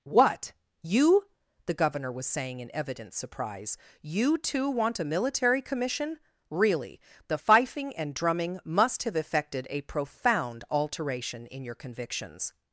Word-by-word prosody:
"What! - - +5 0.3
you?" 315 - +5 0.4
the 170 - -1
Governor 145 -5 0
was 130 +1 -6
saying 130 -2 -3
in 120 -1 -11
evident 130 - -6
surprise 105 +2 -6 0.2
"you 215 - +2
too 275 -4 -1
want 230 -5 0
a 170 - -1
military 245 - +2
commission? 275 +4 -2 0.3
Really, 175 - +1 0.3
the 155 - 0
fifing 255 - +5
and 145 -3 -5
drumming 170 +3 0
must 210 +10 +3
have 230 -8 -3
effected 150 -4 -1
a 145 +1 -3
profound 145 - -1
alteration 135 -6 -3
in 135 0 -11
your 120 -1 -8
convictions. 125 -2 -6
160 Hz, 135 wpm, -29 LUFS, -, 0.4 s, What